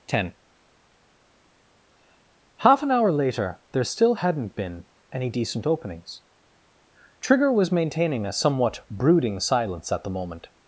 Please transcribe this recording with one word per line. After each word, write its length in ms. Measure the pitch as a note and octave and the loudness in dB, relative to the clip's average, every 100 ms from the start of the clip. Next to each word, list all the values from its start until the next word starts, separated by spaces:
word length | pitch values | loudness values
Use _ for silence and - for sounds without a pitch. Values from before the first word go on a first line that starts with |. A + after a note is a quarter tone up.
| - | -2
Ten 260 | A#2 F2+ - _ _ _ _ _ _ _ _ _ _ _ _ _ _ _ _ _ _ _ _ _ _ | -2 -2 -10 _ _ _ _ _ _ _ _ _ _ _ _ _ _ _ _ _ _ _ _ _ _
Half 260 | A#3 C#4 | 4 4
an 80 | C#4+ | 2
hour 200 | B3 A3 | 2 2
later 500 | D3 C3+ A#2+ F#2+ - _ | 2 0 0 -4 -6 _
there 120 | C3 | -2
still 320 | B2 - A3+ | -2 2 2
hadn't 420 | A#3 F3 D#3 G#2+ | 4 0 -2 -4
been 300 | - F#2 F2 F2+ _ _ | -6 -6 -8 -16 _ _
any 160 | C3 B2+ | -6 -4
decent 380 | A#2+ A#2 A#2 D3 | -2 -2 -2 -2
openings. 560 | D#3+ G2+ E2+ - - _ _ _ _ _ _ _ _ - _ | -2 -4 -12 -14 -20 _ _ _ _ _ _ _ _ -20 _
Trigger 320 | - C4 C#4 | 2 4 4
was 200 | A#3 F3 | 2 2
maintaining 520 | E3+ D#3+ D#3+ E3+ B2+ | 2 0 -2 -2 -2
a 80 | G2 | -4
somewhat 480 | - D3 C3+ A#2 - - | 0 0 2 0 -2 -14
brooding 520 | G2+ C3 F3 A#2+ F#2+ | 0 4 4 2 -4
silence 520 | - B2+ A2 F2 - | -2 0 -2 -6 -4
at 100 | F2+ | -4
the 80 | G2 | -4
moment. 380 | F#2 F2+ E2+ - _ | -6 -6 -10 -16 _